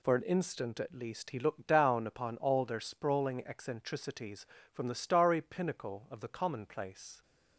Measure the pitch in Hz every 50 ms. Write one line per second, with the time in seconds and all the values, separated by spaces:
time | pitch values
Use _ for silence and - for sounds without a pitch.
0 | _ - 127 123 113 - 180 185 180 - - - 131 120 113 - 117 - - 127
1 | 120 113 110 - - - - 127 123 156 - - 120 - 156 156 147 131 120 117
2 | 113 107 _ - 123 117 117 - - 139 135 131 127 113 117 110 - - - _
3 | - 147 143 143 139 135 127 127 - - 127 - - - 120 110 _ - 160 143
4 | - 143 - - 120 101 101 95 - _ - - - _ _ - 127 120 123 -
5 | - - 180 175 175 175 170 160 151 _ - - 180 160 - - - 107 98 101
6 | 117 - 135 113 123 117 - - 185 180 147 110 104 _ - - 98 95 98 -
7 | - - - - _ _ _ _ _ _ _